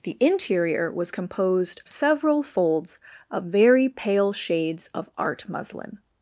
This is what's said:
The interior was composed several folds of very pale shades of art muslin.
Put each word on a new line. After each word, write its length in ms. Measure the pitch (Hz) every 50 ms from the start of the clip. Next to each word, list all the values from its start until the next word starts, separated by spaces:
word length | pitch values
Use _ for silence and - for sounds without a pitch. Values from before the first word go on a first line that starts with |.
| -
The 140 | - - -
interior 720 | 240 311 381 370 - - 202 175 170 170 156 - 170 160
was 200 | - - 175 -
composed 720 | - - 180 185 - - 190 185 185 185 180 - - - - -
several 540 | - - 285 294 311 294 302 302 294 294
folds 560 | 277 - - 190 180 165 160 160 147 - - - _ - - - - _
of 140 | - 190 180
very 440 | 175 175 202 220 240 254 262 262 262
pale 460 | 262 - - 214 202 202 202 202 202
shades 560 | - - - 170 165 160 160 165 160 - - -
of 160 | - 202 - _
art 320 | - - 156 - - - -
muslin. 520 | - - 208 - - - - - - - _ _ _ _